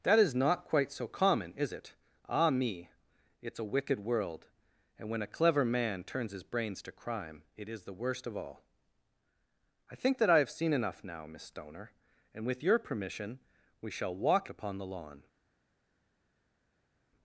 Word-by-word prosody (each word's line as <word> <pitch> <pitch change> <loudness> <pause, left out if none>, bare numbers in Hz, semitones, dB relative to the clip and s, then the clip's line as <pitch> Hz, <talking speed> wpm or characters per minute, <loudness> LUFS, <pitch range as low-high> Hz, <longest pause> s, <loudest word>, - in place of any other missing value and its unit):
"That 220 +5 +7
is 195 - +6
not 135 +8 +3
quite 140 -3 +2
so 125 -4 -5
common, 190 - +2
is 145 -2 -1
it? - - -11 0.3
Ah, 165 0 +4
me! 115 - -1 0.5
it's - - -9
a 110 -2 -5
wicked 140 -1 +1
world, 105 -6 -2 0.5
and 110 - -8
when 115 -1 -2
a 105 - -7
clever 160 -4 +6
man 115 -6 0
turns 115 +2 -4
his 100 -1 -8
brains 110 -1 -3
to - - -11
crime 80 -11 -7
it 105 0 -10
is 110 -4 -8
the 100 - -10
worst 125 +6 -3
of - - -6
all. - - -9 1.3
I - - -11
think 260 +1 +2
that 225 -7 +6
I 165 - +10
have 140 -5 +2
seen 165 -1 0
enough 120 -6 -1
now, 85 -5 -10
Miss 80 +1 -14
Stoner, 75 0 -13 0.4
and 110 +2 -6
with 125 +2 -2
your 220 +7 +6
permission 105 - -6 0.4
we - - -8
shall 90 - -3
walk 195 - +3
upon 100 -2 -7
the 100 - -7
lawn." 80 -7 -10
115 Hz, 175 wpm, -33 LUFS, 95-140 Hz, 1.3 s, I